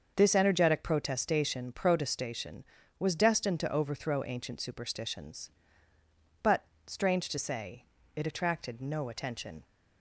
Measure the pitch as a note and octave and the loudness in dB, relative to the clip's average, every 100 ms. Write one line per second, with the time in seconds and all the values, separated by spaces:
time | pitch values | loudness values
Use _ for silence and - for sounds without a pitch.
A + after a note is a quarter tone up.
0 | _ - G3+ G3 G3 F3+ E3 D#3 - D#3 | _ 4 6 6 4 6 4 4 2 0
1 | - C3 - D#3 C#3+ B2+ B2 - F#3 E3 | 0 -6 0 0 0 -2 -6 0 4 4
2 | C#3 - B2 A#2+ - - - - _ _ | 2 -4 -6 -6 -10 -12 -16 -20 _ _
3 | F#3+ E3 A3 A3 G3+ E3+ D#3+ D3 C#3+ D3 | -2 6 6 6 0 0 0 0 0 -4
4 | D#3 C#3+ B2 B2 - A#2+ - A#2+ A#2 - | -2 -2 -2 -6 -8 -8 -8 -8 -8 -6
5 | A2+ - D2+ - - _ _ _ _ _ | -6 -8 -10 -14 -16 _ _ _ _ _
6 | _ _ _ _ A3 G3 _ _ - - | _ _ _ _ 2 2 _ _ -16 -2
7 | F#3+ F#3 - D3 - B2 G2+ G#2+ _ _ | 0 0 -2 -6 -6 -6 -8 -14 _ _
8 | _ - D3+ - F3 E3 - A#2 C3 D#3 | _ -6 -6 -2 -2 -2 -6 -8 -6 -4
9 | B2+ A2+ C3+ A#2 G#2+ D#2 - _ _ _ | -4 -6 -8 -8 -10 -14 -18 _ _ _